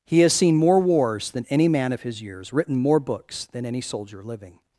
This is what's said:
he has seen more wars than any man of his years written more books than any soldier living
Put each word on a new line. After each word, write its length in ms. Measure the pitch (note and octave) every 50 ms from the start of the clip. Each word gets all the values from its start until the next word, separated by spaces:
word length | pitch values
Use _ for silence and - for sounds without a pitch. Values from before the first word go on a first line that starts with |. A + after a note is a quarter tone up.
| _
he 140 | _ E3 E3+
has 140 | E3+ E3
seen 240 | - - F#3+ F3 D#3+
more 240 | D#3 D#3+ E3+ F#3 F#3+
wars 520 | F#3 F3+ E3+ D#3 C3 A2+ G#2+ G#2 - -
than 140 | - B2+ A2+ -
any 180 | C#3+ D3 E3
man 240 | E3+ D#3+ C#3 C3 B2+
of 100 | B2+ A#2
his 200 | - B2+ A2+ G#2+
years 320 | A2 G2+ F#2+ F#2 F#2+ - B2+
written 220 | C#3+ E3 - C3+
more 240 | B2+ B2+ C#3+ D3+ D3+
books 460 | C3+ C3+ A#2 F#2+ - _ - - -
than 200 | _ - B2 A#2+
any 160 | A#2+ A#2+ B2+
soldier 420 | B2 - - G#2+ G#2 G2+ G#2+ F#2+ G2
living 360 | A2+ A#2 G#2 G2 F2+ F2 _ _ _ _